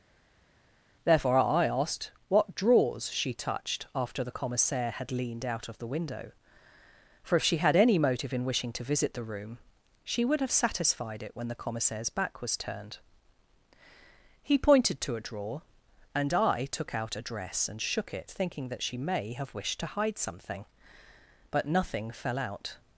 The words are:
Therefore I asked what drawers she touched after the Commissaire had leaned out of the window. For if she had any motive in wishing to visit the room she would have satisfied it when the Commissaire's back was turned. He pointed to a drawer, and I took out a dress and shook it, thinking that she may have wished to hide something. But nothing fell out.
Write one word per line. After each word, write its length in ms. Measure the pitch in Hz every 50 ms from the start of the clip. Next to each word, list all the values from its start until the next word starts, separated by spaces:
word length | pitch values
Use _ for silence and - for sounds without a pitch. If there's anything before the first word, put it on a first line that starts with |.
| _ _ _ _ _ _ _ _ _ _ _ _ _ _ _ _ _ _ _ _ _
Therefore 320 | 170 165 147 - 131 127
I 300 | 131 117 107 135 170 160
asked 440 | 120 120 127 147 - - - - - - _ _
what 280 | _ 185 214 - - -
drawers 560 | - 185 226 247 214 147 120 120 113 - -
she 220 | - - - 131 120
touched 540 | - - - 110 - _ - - - - - -
after 280 | 139 123 - - - 123
the 80 | 120
Commissaire 600 | - - 139 120 123 120 - - 147 127 120 117
had 200 | - - 127 -
leaned 340 | 127 123 127 120 117 117 127
out 240 | 123 117 113 - -
of 100 | 110 _
the 80 | 117
window. 440 | 117 131 165 170 139 113 107 104 107 - _ _ _ - - - - - - - - - - _ _ - _ -
For 120 | - 180
if 80 | 160 -
she 140 | - 170
had 200 | 147 170 156 147
any 240 | 175 220 247 214 165
motive 340 | 151 135 127 123 - 120
in 120 | 131 123 127
wishing 280 | 131 123 - - 120
to 120 | 113 - 123
visit 280 | 123 147 143 151 -
the 120 | - 123 117
room 340 | 110 107 101 104 110 117 - - - _ _ _ _ _ _ _
she 200 | - - - 233
would 140 | 247 302 294
have 140 | 269 254
satisfied 720 | - - - 220 - - 165 - - - 120 113 110 107 110
it 120 | 104 -
when 120 | 117 120
the 80 | 117 117
Commissaire's 560 | - - 120 113 117 - - 110 107 117 -
back 300 | _ 196 190 - _ -
was 140 | - 117 -
turned. 440 | - - - 107 104 104 104 - - - - - _ _ _ _ _ _ _ _ _ _ _ - _ - - - - - - - - - - - _ _
He 160 | - 285 269
pointed 420 | - 294 285 269 240 - 151 -
to 140 | - - 120
a 60 | 113
drawer, 420 | - - 117 104 101 104 123 156 - _ _ - _ _ _ - - _ _
and 180 | 143 143 143
I 360 | 170 180 220 185 110 117 131
took 260 | 139 - - 156 - -
out 240 | 113 110 110 -
a 60 | 107
dress 480 | - - 117 107 92 87 - - - -
and 120 | 107 107
shook 320 | - - - 220 202 - -
it, 160 | 95 - -
thinking 380 | - - 190 170 - - 131
that 160 | 123 123 - -
she 140 | - -
may 340 | 120 135 170 185 147 101 110
have 220 | 123 120 139 - -
wished 260 | 107 - - - -
to 60 | 170
hide 320 | 147 - 202 214 220 214
something. 480 | - - - 87 87 - - 101 92 - _ _ _ - - - - - - - - - - - _ - _
But 140 | - 147 -
nothing 460 | 139 160 185 180 - - 104 107 113
fell 260 | 113 - - 135 120
out. 380 | 135 131 101 101 - - - - - _ _ _